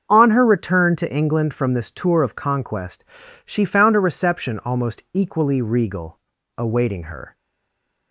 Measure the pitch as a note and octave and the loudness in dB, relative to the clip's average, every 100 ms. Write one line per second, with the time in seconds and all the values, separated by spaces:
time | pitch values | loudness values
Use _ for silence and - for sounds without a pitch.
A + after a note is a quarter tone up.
0 | - G#3+ A#3 A3 B3 F#3+ - F3+ F3 E3+ | 4 6 6 4 4 2 2 2 2 0
1 | E3+ C#3+ D3+ D#3 D#3 - C3 B2 - - | -2 -2 0 0 -2 -2 -2 -2 -4 -4
2 | F3+ E3+ C3 - C#3+ C#3 A#2+ G#2 F#2 - | 0 0 0 -4 -4 -4 -4 -8 -8 -12
3 | _ - - - - - G3 G3+ A3 G#3+ | _ -20 -20 -20 -8 -2 0 4 4 4
4 | F#3 - F3+ E3 - A2 A#2+ B2 A#2+ - | 0 0 -2 -2 -6 -6 -4 -2 -2 -6
5 | _ F#3+ F#3+ D#3+ C#3+ C3+ A2 A#2+ A2 F#2 | _ -2 -2 0 0 0 0 0 0 -4
6 | D#2+ - _ _ _ - A#2 A#2+ B2 F#2 | -10 -14 _ _ _ -6 -2 0 -2 -4
7 | D#2+ D2 - _ _ _ _ _ _ _ | -10 -14 -16 _ _ _ _ _ _ _
8 | _ | _